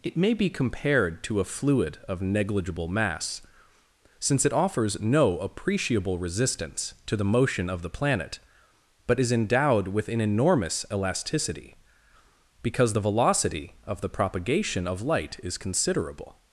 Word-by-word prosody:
It 170 - -6
may 200 +7 +4
be 210 -5 +1
compared 130 - 0
to 110 -3 -1
a 95 - +1
fluid 135 +7 0
of 95 -2 -6
negligible 95 -3 -2
mass 100 +1 -1 0.8
since 140 -1 +3
it 145 - +3
offers 115 - +1
no 130 +9 +4
appreciable 110 - -1
resistance 120 +9 -2
to 110 - -1
the 105 - -1
motion 105 -4 +2
of 90 -2 -5
the 90 - -8
planet 145 - -2 0.7
but 125 +1 +3
is 125 -2 +2
endowed 115 -3 +3
with 105 +3 -2
an 115 0 -1
enormous 115 - +2
elasticity, 95 - -3 0.9
because 120 -1 +2
the 110 0 0
velocity 105 - +2
of - - -7
the - - -3
propagation 95 - -1
of 90 +2 -4
light 160 +7 -2
is 90 0 -4
considerable. 95 -2 -2
110 Hz, 140 wpm, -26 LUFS, 95-135 Hz, 0.9 s, may